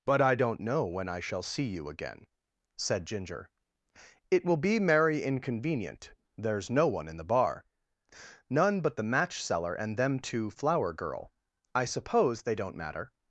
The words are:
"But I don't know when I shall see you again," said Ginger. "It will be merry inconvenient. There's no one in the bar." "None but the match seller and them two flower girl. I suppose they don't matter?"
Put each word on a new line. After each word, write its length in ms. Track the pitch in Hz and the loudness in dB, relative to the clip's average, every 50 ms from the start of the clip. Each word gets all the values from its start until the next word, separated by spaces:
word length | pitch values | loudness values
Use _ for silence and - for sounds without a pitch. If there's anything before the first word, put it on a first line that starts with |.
| _ | _
"But 160 | - 139 135 | 4 4 6
I 140 | 139 131 131 | 6 4 4
don't 260 | 123 127 117 - - | 4 2 0 0 -2
know 280 | 98 113 131 160 127 | -4 -2 0 0 0
when 200 | 90 85 95 92 | -2 -2 -4 -4
I 120 | 92 87 90 | -4 -4 -6
shall 240 | 87 - 104 92 90 | -6 -4 -6 -4 -4
see 260 | - - - 143 117 | -4 -4 -4 -4 -4
you 180 | 92 85 73 | -4 -6 -6
again," 380 | 73 76 - 80 62 50 - - _ _ _ _ _ _ _ _ _ _ | -8 -8 -8 -8 -10 -10 -14 -20 _ _ _ _ _ _ _ _ _ _
said 300 | - - - 110 98 85 | -8 -2 0 0 -2 -2
Ginger. 460 | - 113 101 92 87 85 - - _ _ _ _ _ _ _ _ _ _ - - - _ _ _ _ | -4 -6 -6 -6 -8 -10 -12 -12 _ _ _ _ _ _ _ _ _ _ -20 -20 -20 _ _ _ _
"It 120 | 185 175 - | 2 2 4
will 140 | 175 170 | 4 2
be 220 | 151 139 196 220 226 | 2 4 2 2 4
merry 420 | 202 175 156 156 160 160 156 147 | 4 4 6 6 6 4 2 0
inconvenient. 920 | - 135 135 127 - 139 120 110 117 160 165 120 95 71 55 - - - - _ _ _ _ | 0 0 -2 -2 -2 -4 -4 -2 -2 -2 -2 -2 -4 -6 -8 -12 -18 -20 -20 _ _ _ _
There's 360 | - 107 110 107 101 92 - | -4 -2 0 0 0 -2 2
no 160 | 117 139 165 | 2 4 4
one 200 | 151 101 85 76 | 4 0 -2 -6
in 100 | 80 80 | -8 -10
the 60 | 82 82 | -10 -2
bar." 420 | 85 113 127 117 82 - - - _ _ _ _ _ _ _ _ _ - - - - - - _ _ | 0 2 2 2 2 0 -6 -12 _ _ _ _ _ _ _ _ _ -20 -20 -20 -20 -20 -20 _ _
"None 320 | 123 147 180 202 202 190 | 2 4 4 4 2 2
but 140 | 151 151 - | 0 -2 -2
the 80 | - 107 | 0 -2
match 400 | 110 123 139 160 - - - - | 0 0 0 0 0 -4 -8 -2
seller 320 | - 101 85 85 85 87 | -2 0 0 0 -2 -4
and 220 | - 107 107 107 | -4 -4 -4 0
them 220 | 107 127 139 139 131 | 0 0 0 0 -2
two 300 | - - - 117 110 104 | -4 -4 -4 -2 -4 -4
flower 420 | - - - 147 170 160 110 87 | -4 -2 0 0 0 2 0 -2
girl. 400 | 82 - 90 78 62 50 50 - _ _ _ _ _ _ _ _ _ | -4 -4 -6 -6 -6 -6 -10 -12 _ _ _ _ _ _ _ _ _
I 100 | 123 127 | -2 0
suppose 560 | - - 131 - - - 240 196 131 117 107 | 0 -4 -6 -4 2 4 4 4 4 2 0
they 140 | - 120 110 | -2 -2 -2
don't 200 | 104 98 92 - | -2 -4 -6 -6
matter?" 360 | 85 80 78 - 78 113 - _ _ _ _ | -8 -8 -6 -6 -8 -10 -10 _ _ _ _